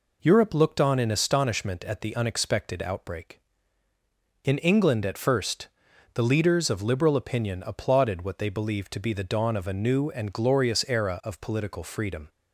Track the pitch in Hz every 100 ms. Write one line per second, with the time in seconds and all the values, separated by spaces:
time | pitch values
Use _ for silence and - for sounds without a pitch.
0 | _ _ 147 220 220 151 156 - 143 131
1 | 113 104 - 143 135 104 101 90 - 104
2 | 107 120 117 - - 110 - 87 87 98
3 | - 82 - - _ _ _ _ _ _
4 | _ _ _ _ - 143 170 214 180 113
5 | 101 - - 120 - - - _ _ _
6 | _ - 120 147 170 175 156 101 107 131
7 | 160 139 - 123 107 92 101 - - 131
8 | 123 87 95 - 107 101 107 104 95 104
9 | 110 101 95 110 113 107 90 95 113 135
10 | 147 131 104 104 117 135 127 104 - 117
11 | 101 87 113 - - 107 104 - 85 -
12 | 104 82 76 _ _